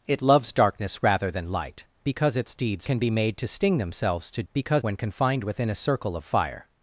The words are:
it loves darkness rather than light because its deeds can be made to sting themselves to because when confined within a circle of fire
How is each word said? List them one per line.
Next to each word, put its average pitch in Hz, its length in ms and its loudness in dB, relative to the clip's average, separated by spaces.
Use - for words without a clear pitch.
it 139 160 0
loves 135 280 6
darkness 104 520 2
rather 98 260 4
than 87 220 -4
light 82 340 -6
because 143 320 0
its 123 200 -4
deeds 104 320 -4
can 131 140 -2
be 117 140 0
made 110 260 0
to 123 100 -4
sting 196 300 0
themselves 90 540 -2
to 113 220 -4
because 143 320 0
when 107 160 -2
confined 127 480 -2
within 110 260 -2
a 104 60 -2
circle 120 400 -2
of 80 80 -6
fire 78 440 -2